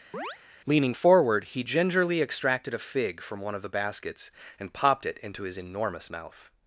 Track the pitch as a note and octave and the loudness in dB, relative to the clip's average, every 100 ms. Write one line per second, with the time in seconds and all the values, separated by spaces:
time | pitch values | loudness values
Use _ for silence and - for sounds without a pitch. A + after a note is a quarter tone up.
0 | - C4 A4 D#5+ - - - D3 C3+ A#2+ | -12 -10 -10 -12 -20 -12 2 2 2 4
1 | E3+ F#3 B2+ G#2 G2+ C3 A#2+ C#3+ F#3 F3+ | 8 8 8 2 0 -6 0 2 2 2
2 | F3 E3+ C3+ - C3+ B2+ - A#2 - C3+ | 0 0 -2 0 0 0 -2 -6 -2 -2
3 | A2 E2+ - G#2 G2+ G2+ F#2+ G2+ G2+ G#2 | -2 -4 -10 -8 -6 -6 -4 -4 -4 -4
4 | - - - - - - G2 - C#3 C3+ | -10 -10 -14 -16 -20 -14 -12 2 4 4
5 | F2+ - G#2 G2 F#2+ F#2 F2+ F#2+ A2 E2+ | -2 -6 -10 -8 -8 -8 -8 -4 -4 -4
6 | - E2 E2 - - _ | -10 -10 -12 -16 -20 _